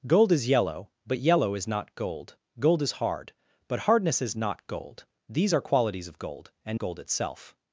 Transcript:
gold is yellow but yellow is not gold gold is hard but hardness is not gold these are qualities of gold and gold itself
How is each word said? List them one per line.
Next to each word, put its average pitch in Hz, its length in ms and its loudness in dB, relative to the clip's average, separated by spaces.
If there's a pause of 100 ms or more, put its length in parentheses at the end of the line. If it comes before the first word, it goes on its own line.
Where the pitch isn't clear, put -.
gold 185 240 6
is 131 180 2
yellow 98 400 2 (160)
but 139 140 -2
yellow 135 340 2
is 98 140 -4
not 104 260 -4
gold 82 420 -6 (240)
gold 151 220 2
is 139 120 -2
hard 85 400 -4 (340)
but 117 140 -4
hardness 208 400 2
is 113 140 -6
not 107 300 -4
gold 71 400 -10 (240)
these 175 240 0
are 151 80 2
qualities 101 480 0
of 82 100 -16
gold 76 340 -10 (120)
and 110 160 -4
gold 90 220 -4
itself - 560 -6 (160)